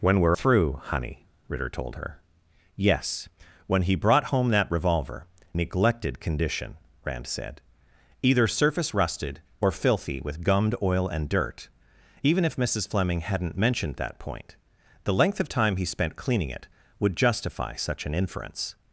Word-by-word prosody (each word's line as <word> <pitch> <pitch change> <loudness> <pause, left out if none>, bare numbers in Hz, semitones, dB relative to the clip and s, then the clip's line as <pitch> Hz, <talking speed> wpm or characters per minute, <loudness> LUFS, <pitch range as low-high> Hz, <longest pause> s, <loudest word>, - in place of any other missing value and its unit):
"When 95 +2 +5
we're 85 -1 +5
through, 85 - +3
honey," - - -5 0.2
Ritter - - -4
told 65 -1 -7
her. - - -10 0.6
"Yes. - - +1 0.4
When 95 0 +3
he 95 +2 +2
brought 125 +7 +4
home 125 -2 +3
that 100 -4 +3
revolver, 85 -2 -1 0.3
neglected 105 +7 0
condition," 80 -1 -3 0.3
Rand - - -6
said. - - -6 0.6
"Either 125 -3 +5
surface 150 - +2
rusted, 95 -5 -1 0.2
or - - +3
filthy 65 -2 0
with 75 +4 -7
gummed 100 +4 +3
oil 95 0 +2
and 80 -4 -4
dirt. - - -2 0.6
Even 170 +5 +4
if 160 - -1
Missus 115 -6 0
Fleming 90 -4 0
hadn't 85 -1 -3
mentioned 100 - +1
that - - -6
point, - - -11 0.5
the 100 - +1
length 195 - +3
of - - 0
time 110 -8 +2
he 90 -1 -2
spent 85 -2 -2
cleaning 110 - -1
it 65 - -10 0.3
would 100 -2 +1
justify 120 +4 0
such - - -4
an 75 +2 -3
inference. 90 0 -4
95 Hz, 155 wpm, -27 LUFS, 85-115 Hz, 0.6 s, When